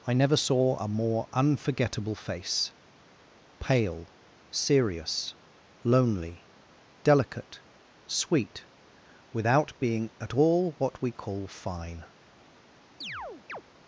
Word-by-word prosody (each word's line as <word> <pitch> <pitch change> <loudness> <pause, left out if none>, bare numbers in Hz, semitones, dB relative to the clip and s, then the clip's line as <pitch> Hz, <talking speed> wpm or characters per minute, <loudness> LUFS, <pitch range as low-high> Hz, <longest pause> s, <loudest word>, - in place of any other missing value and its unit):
I 120 - +1
never 140 +4 +5
saw 130 -2 +3
a 105 - -4
more 115 +2 -1
unforgettable 125 -6 0
face - - -2 0.9
pale, 100 -11 0 0.3
serious, 110 - +1 0.5
lonely, 110 -9 +2 0.6
delicate, 145 -5 +3 0.5
sweet, - - 0 0.7
without 120 +7 +2
being 115 -3 -1
at 115 0 -8
all 165 +4 +4
what 135 -1 -2
we 125 -2 -1
call 100 -4 -7
fine. 85 -3 -10
115 Hz, 85 wpm, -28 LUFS, 105-135 Hz, 0.9 s, never